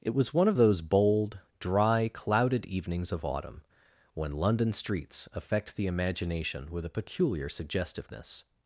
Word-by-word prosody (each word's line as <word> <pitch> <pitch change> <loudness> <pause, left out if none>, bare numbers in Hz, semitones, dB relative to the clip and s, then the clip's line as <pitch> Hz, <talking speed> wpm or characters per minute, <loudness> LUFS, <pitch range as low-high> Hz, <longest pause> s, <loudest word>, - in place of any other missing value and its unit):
It 110 - -3
was 135 0 +2
one 175 +5 +5
of 220 - +3
those 105 -7 +6
bold, 105 +4 +3 0.2
dry, 110 +4 +3
clouded 120 +2 +2
evenings 90 -2 -4
of 85 -3 -4
autumn, - - -6 0.5
when 80 -1 -5
London 110 +9 +2
streets 100 -6 -2
affect 105 0 -3
the 100 - -2
imagination 85 -5 -3
with 85 0 -6
a - - -6
peculiar - - -2
suggestiveness. - - -4
100 Hz, 145 wpm, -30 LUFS, 85-110 Hz, 0.5 s, those